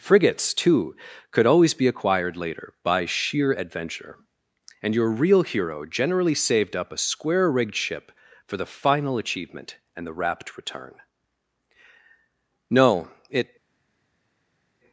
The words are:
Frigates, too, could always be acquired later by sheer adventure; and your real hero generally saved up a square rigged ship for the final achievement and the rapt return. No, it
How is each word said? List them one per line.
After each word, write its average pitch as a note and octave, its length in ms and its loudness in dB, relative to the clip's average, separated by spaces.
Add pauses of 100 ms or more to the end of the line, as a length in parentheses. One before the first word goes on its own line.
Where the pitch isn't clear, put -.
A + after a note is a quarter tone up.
Frigates, - 540 4
too, A#2+ 400 2 (340)
could A#2 160 2
always D#3+ 300 6
be C3 120 0
acquired F#2 480 0
later E2 460 -8
by F2+ 240 0
sheer C#3+ 460 -2
adventure; E2+ 680 -8 (640)
and G#2+ 140 -2
your A2+ 160 2
real F3 320 4
hero D#2+ 420 -4
generally E3+ 480 -2
saved A2 420 0
up F2+ 160 -6
a - 60 -10
square F3 540 -2
rigged A#2+ 240 -2
ship - 360 -8 (340)
for G2+ 100 -8
the F#2 80 -6
final C#3 540 -2
achievement E2 580 -8 (180)
and E2+ 120 -10
the E2 80 -10
rapt E2+ 420 -6
return. - 380 -14 (1800)
No, A#2 400 4 (200)
it B2 200 -2 (1400)